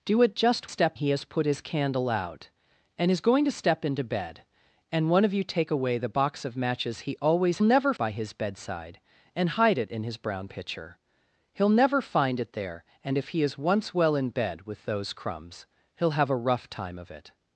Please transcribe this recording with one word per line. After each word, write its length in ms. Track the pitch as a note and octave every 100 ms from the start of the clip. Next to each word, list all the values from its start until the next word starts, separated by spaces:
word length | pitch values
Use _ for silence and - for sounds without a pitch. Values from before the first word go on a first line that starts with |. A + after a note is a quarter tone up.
Do 180 | - A3
it 120 | A#3+
just 340 | - A#3 A#3+ -
step 320 | - E3
he 180 | - C#3+
has 140 | C#3
put 220 | - E3 D3
his 140 | C#3
candle 480 | - D#3 C#3 B2+ B2+
out, 400 | A2 F2 D#2 - _ _ _ _ -
and 120 | F3
is 100 | F3+
going 240 | A3+ C4
to 80 | D4
step 320 | - F3+ D#3+
into 180 | D3+ C#3
bed, 400 | A#2 A2 E2+ D#2+ _ _ _ _ _
and 200 | D#3+ D#3+
one 140 | F3
of 80 | G#3
you 120 | G3
take 260 | F#3 F3 D#3
away 260 | D3 B2+ A#2+
the 120 | A#2
box 360 | C#3 C#3+ -
of 120 | C3+ B2
matches 440 | B2 B2 B2 A#2
he 160 | - -
always 380 | D3 E3+ F3+ E3+
never 320 | G#3+ C4 C#4 B3
by 160 | A2+
his 200 | G#2+ G#2+
bedside, 680 | - G#2 F#2+ - F2 E2 D#2+ _ _ _
and 160 | D#3+ F3
hide 300 | A3 A3+ D3+
it 100 | G#2+
in 140 | A2+
his 140 | A2 A2
brown 320 | A#2 F#2+ F#2+
pitcher. 500 | - - - E2 - _ _ _ _ _
He'll 160 | - G#3
never 320 | G#3+ C4 C#4
find 380 | - E3 C3+ B2+
it 120 | A#2
there, 320 | - F#2+ E2+ _ _
and 140 | - C3+
if 140 | -
he 120 | E3+
is 160 | C#3+ -
once 360 | D3+ G#3 -
well 200 | F3 D#3+
in 160 | D3 B2+
bed 360 | B2 G#2+ E2 G2
with 180 | G#2
those 300 | - G#2 G2+
crumbs, 520 | - A2 E2 E2+ - - _ _ _
he'll 160 | E3+
have 180 | D3 C3+
a 60 | B2+
rough 320 | B2 B2 -
time 300 | - F#2 F2+
of 120 | E2+
it. 220 | D2+ - _ _